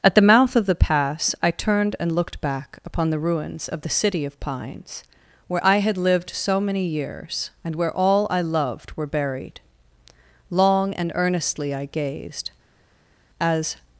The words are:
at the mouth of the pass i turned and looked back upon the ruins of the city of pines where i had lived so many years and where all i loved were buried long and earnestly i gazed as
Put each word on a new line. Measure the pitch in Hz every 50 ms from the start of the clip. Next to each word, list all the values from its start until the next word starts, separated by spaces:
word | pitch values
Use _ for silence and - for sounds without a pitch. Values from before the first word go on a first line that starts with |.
| -
at | 196 -
the | 214
mouth | 202 208 214 240 262 247 -
of | 240 196
the | 190 175
pass | - - - 160 147 139 139 147 160 - - - _ -
i | 175
turned | 165 - - 220 208 208 208 208 202 -
and | 170 170 160
looked | 170 170 - - -
back | - 143 139 135 139 _ - - _
upon | - - - 160 160
the | 156 151
ruins | 156 170 170 156 156 165 160 156 -
of | - - 156
the | - 160
city | - - - 208 190 165 143
of | 139 - _
pines | - 147 135 127 117 113 - - - - - - - _ _ _ _ _ _ _ _
where | _ 180 175
i | - 185 196 208
had | 196 220 202
lived | 185 180 185 180 180 175 - -
so | - - - 190 196
many | 202 202 196 196 185
years | 175 156 151 139 135 - - - - - - - - _ _ -
and | 170 160
where | 160 170 165
all | - - 185 190 196 202 208 -
i | - 180
loved | 170 160 160 160 143 127 113 - - - -
were | - 151
buried | 143 - 151 143 139 131 131 - - - - _ _ _ _ _ _ _ _ _ - _ _ _ _ _ _ _ _
long | 170 180 190 196 190 196 196 196 -
and | - 175 170
earnestly | - - 180 180 180 170 - - - - 143 143 139
i | 135 143
gazed | 139 - 156 147 139 139 - 65 - 151 - - - _ _ _ _ _ _ _ _ _ _ _ _ _ _ _ _ _ _
as | 170 165 165 160 156 - - - _ _ _